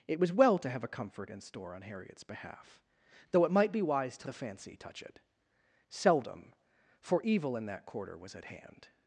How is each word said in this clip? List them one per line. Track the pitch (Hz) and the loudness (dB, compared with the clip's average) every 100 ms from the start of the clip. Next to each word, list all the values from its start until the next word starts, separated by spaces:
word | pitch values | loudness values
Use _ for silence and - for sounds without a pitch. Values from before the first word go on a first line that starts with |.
| - | -4
It | 160 | 0
was | 180 | 2
well | 190 262 185 | 6 6 6
to | 131 | 0
have | 127 | -6
a | 123 | -6
comfort | - 104 - 98 | -6 -8 -8 -10
in | 101 | -12
store | - 113 90 | -14 -12 -10
on | 90 | -12
Harriet's | 95 95 - - | -10 -12 -12 -16
behalf, | - 104 - - - - _ _ _ - - | -14 -12 -12 -14 -18 -20 _ _ _ -20 2
though | 180 | 4
it | 165 | 6
might | 190 208 | 6 4
be | 220 | 2
wise | 170 139 131 - | 2 2 0 -6
to | - | -12
the | |
fancy | 123 120 98 101 - | -8 -8 -10 -16 -16
touch | - - | -16 -14
it | - - _ _ _ _ _ _ _ | -16 -18 _ _ _ _ _ _ _
seldom; | - 196 156 - 85 - _ _ _ _ _ | 2 4 4 2 -14 -20 _ _ _ _ _
for | - 175 | 0 0
evil | 226 214 147 120 | 2 0 0 -4
in | 107 | -6
that | 95 - | -8 -10
quarter | 113 95 85 | -10 -10 -12
was | 92 | -14
at | 87 - | -16 -14
hand. | 87 - - - _ | -16 -18 -20 -20 _